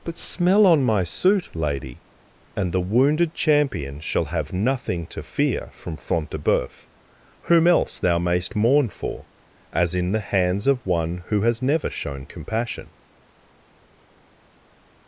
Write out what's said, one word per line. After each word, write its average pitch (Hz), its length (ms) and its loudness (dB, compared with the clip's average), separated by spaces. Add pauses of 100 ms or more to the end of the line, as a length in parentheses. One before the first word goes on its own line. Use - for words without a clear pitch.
But - 140 -6
smell 190 480 2
on 160 180 6
my 107 200 2
suit, - 520 0
lady, 71 460 -4 (540)
and 92 160 0
the 92 100 0
wounded 143 520 2
champion 110 680 0
shall 82 260 -2
have 78 260 -2
nothing 98 560 0
to - 140 -8
fear - 500 -2
from 82 260 -8
Front 82 340 -2
de 78 60 -4
Bœuf, 73 500 -2 (540)
whom 170 260 2
else 151 320 2
thou 87 180 2
mayst 87 380 0
mourn 120 340 2
for, 62 380 -8 (440)
as 85 220 0
in 90 180 0
the 107 80 0
hands 98 480 0
of 131 180 0
one 87 420 -2
who 107 140 0
has 117 200 0
never 135 280 0
shown 69 360 -6
compassion." - 680 -6 (2250)